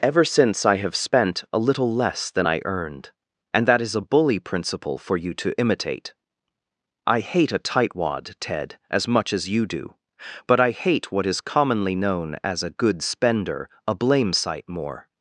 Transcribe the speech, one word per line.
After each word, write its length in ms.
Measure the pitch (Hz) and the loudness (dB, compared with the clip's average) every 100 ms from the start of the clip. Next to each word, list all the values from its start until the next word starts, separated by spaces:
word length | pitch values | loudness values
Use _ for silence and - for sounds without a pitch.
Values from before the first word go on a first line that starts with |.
Ever 240 | 131 160 | 4 4
since 400 | 160 - 123 98 | 4 4 4 4
I 120 | 113 98 | 2 2
have 180 | 98 | 0
spent 480 | - - 131 98 90 - | -4 2 4 4 0 -4
a 60 | 107 | 0
little 340 | 120 135 123 | 0 0 0
less 380 | 113 113 - - | 2 0 -2 -4
than 160 | - | 0
I 160 | 87 80 | 0 0
earned, 460 | - 95 80 69 - _ _ _ _ | -2 -4 -6 -10 -18 _ _ _ _
and 140 | 110 120 | 2 4
that 140 | 120 | 2
is 160 | 117 110 | 2 -4
a 40 | |
bully 400 | 98 143 156 98 | 2 4 4 0
principle 600 | - 92 85 87 76 67 | -2 -4 -4 -6 -6 -8
for 180 | - 92 | -2 -2
you 160 | 87 | -2
to 220 | 82 - - | -4 -4 0
imitate. 560 | 120 95 80 65 - _ _ _ _ _ _ _ _ _ - | 0 0 -2 -6 -10 _ _ _ _ _ _ _ _ _ 0
I 140 | 117 | 0
hate 300 | 101 180 147 | 2 0 2
a 80 | 95 | 0
tightwad, 760 | - 127 120 90 80 69 - - | -2 0 0 -2 -4 -4 -10 -12
Ted, 380 | - 80 69 - _ | -6 -6 -6 -14 _
as 180 | 98 117 | -4 2
much 240 | 120 - | 0 0
as 160 | 98 90 | -4 -2
you 160 | 110 | -2
do; 300 | 104 80 - - _ _ - - - | -2 -4 -8 -16 _ _ -18 -16 2
but 140 | 123 | 4
I 100 | 123 | 4
hate 400 | 113 185 156 - | 2 0 0 0
what 140 | 98 | -2
is 160 | 95 90 | 0 -2
commonly 540 | - 147 139 110 95 | 0 0 2 2 0
known 420 | 92 101 90 80 76 | 0 0 0 -4 -6
as 200 | 98 87 | -6 -4
a 60 | 87 | -6
good 340 | - 113 85 | 0 0 0
spender 680 | - - 120 113 87 69 69 _ - | -4 0 0 2 -2 -6 -10 _ -6
a 80 | |
blame 400 | 98 120 139 107 | -2 2 2 2
sight 300 | 87 90 78 - | 0 -2 -8 -8
more. 420 | 87 73 65 - _ | -8 -8 -10 -16 _